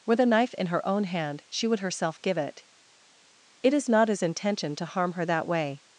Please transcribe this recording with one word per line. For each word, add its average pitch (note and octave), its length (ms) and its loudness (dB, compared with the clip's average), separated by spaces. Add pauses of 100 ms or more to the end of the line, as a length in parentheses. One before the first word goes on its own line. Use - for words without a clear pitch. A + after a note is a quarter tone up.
Were A3+ 100 4
the B3 100 4
knife A#3 300 4
in F#3 120 -2
her E3+ 180 -2
own G3+ 180 0
hand, D#3+ 440 -4
she - 200 -4
would A3+ 120 0
herself F3+ 420 -4
give F#3 160 -2
it. C#3 280 -6 (960)
It C4 120 4
is D4 140 0
not A3 200 6
his G#3 140 0
intention E3+ 540 -2
to F3 100 -6
harm F3+ 280 -2
her E3+ 120 -2
that E3 200 0
way. D3+ 380 -4 (140)